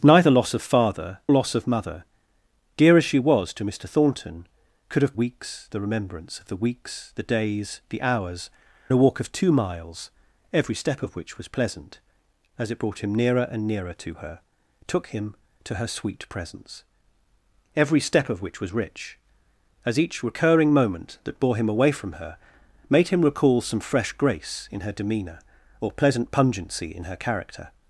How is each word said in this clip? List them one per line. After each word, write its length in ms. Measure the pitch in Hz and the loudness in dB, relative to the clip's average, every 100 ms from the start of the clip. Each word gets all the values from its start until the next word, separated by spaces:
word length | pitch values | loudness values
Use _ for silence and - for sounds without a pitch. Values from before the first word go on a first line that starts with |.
Neither 280 | 143 170 165 | 10 8 8
loss 240 | 127 - | 6 4
of 80 | 113 | -4
father, 560 | - 127 113 95 82 95 - | 2 2 2 -2 -10 -8 2
loss 240 | 143 - | 2 2
of 140 | 156 127 | -2 -2
mother, 360 | 113 92 82 - _ _ _ _ _ _ - | -2 -4 -12 -16 _ _ _ _ _ _ 4
dear 200 | 160 170 | 6 6
as 80 | |
she 160 | - 175 | 6 2
was 340 | 143 127 90 | 4 2 0
to 100 | - | -6
Mister 220 | 101 - - | -6 -6 -2
Thornton, 640 | 156 147 - 85 82 85 _ _ _ _ | 2 2 0 -10 -16 -18 _ _ _ _
could 140 | - | 0
have 120 | 139 | 0
weeks 560 | - 123 _ - - - | 0 -4 _ -16 -16 -10
the 100 | 104 | -6
remembrance 580 | 101 110 95 85 85 - | -4 -4 -6 -12 -14 -18
of 80 | - | -12
the 100 | 95 | -4
weeks, 560 | 117 123 - - - - | -4 -4 -14 -16 -14 -12
the 80 | |
days, 560 | - 113 107 104 104 - _ | -2 -2 0 -4 -8 -14 _
the 100 | 117 | -4
hours, 480 | 127 120 90 87 - _ _ _ _ | -2 -2 -4 -10 -14 _ _ _ _
a 60 | 131 | 4
walk 220 | 131 - | 4 4
of 120 | 131 | -8
two 200 | - 190 | 0 2
miles, 600 | 143 95 85 82 82 - _ _ _ _ | 2 0 -8 -12 -16 -18 _ _ _ _
every 220 | - - - | -2 -2 -4
step 260 | - 135 | -4 -4
of 140 | - - | -8 -10
which 240 | 80 - | -14 -16
was 80 | - | -10
pleasant, 500 | - 113 87 73 - _ _ _ _ _ - | -4 -4 -4 -18 -20 _ _ _ _ _ -8
as 100 | 113 | -6
it 80 | 117 | -4
brought 260 | 107 - | -4 -4
him 120 | 101 107 | -4 0
nearer 320 | 120 123 123 | 2 2 0
and 160 | 110 107 | -4 -4
nearer 280 | 104 90 | -4 -6
to 220 | 85 - 82 | -12 -14 -12
her, 240 | 78 82 _ _ _ _ - | -14 -16 _ _ _ _ -6
took 220 | 185 - | -6 -4
him 260 | 110 104 - _ _ | -8 -8 -12 _ _
to 120 | - 101 | -10 -8
her 120 | 117 | -6
sweet 420 | - 107 - - | -6 -8 -10 -12
presence 540 | 98 87 95 - - _ _ _ _ _ _ _ _ _ - | -10 -10 -14 -20 -20 _ _ _ _ _ _ _ _ _ -2
every 240 | 143 156 | 2 2
step 300 | - 160 139 | 4 0 2
of 120 | 98 | -6
which 200 | 95 - | -6 -8
was 100 | 95 | -6
rich, 460 | 110 95 - - - _ _ _ _ _ _ - | -4 -6 -10 -18 -18 _ _ _ _ _ _ -2
as 140 | 117 | 0
each 240 | 170 - | -2 -2
recurring 480 | 117 - 165 165 151 | -6 0 4 6 6
moment 460 | 147 117 85 - - 123 | 4 4 -2 -12 -12 -12
that 160 | - | -2
bore 160 | 131 113 | 0 2
him 100 | 110 | 0
away 240 | 107 143 | 2 2
from 220 | 139 98 | 2 -10
her 240 | 80 80 - _ _ _ _ _ | -12 -14 -16 _ _ _ _ _
made 200 | 143 180 | 2 4
him 120 | 180 | 2
recall 380 | 151 - 143 120 | 2 4 4 4
some 220 | - 110 | 0 -6
fresh 320 | - 135 107 | -2 -2 -2
grace 560 | - 143 87 - - - | -2 -2 -2 -8 -14 -12
in 100 | 104 | -10
her 120 | 104 | -8
demeanour, 460 | 101 101 110 87 82 _ _ _ _ | -6 -4 -4 -6 -14 _ _ _ _
or 100 | 110 | -8
pleasant 400 | - 143 117 - | 2 2 2 -2
pungency 640 | - 131 101 82 - 82 85 | 2 2 0 -8 -10 -10 -10
in 80 | |
her 140 | 85 90 | -12 -8
character. 540 | - 107 - - 80 _ | -6 -6 -8 -16 -20 _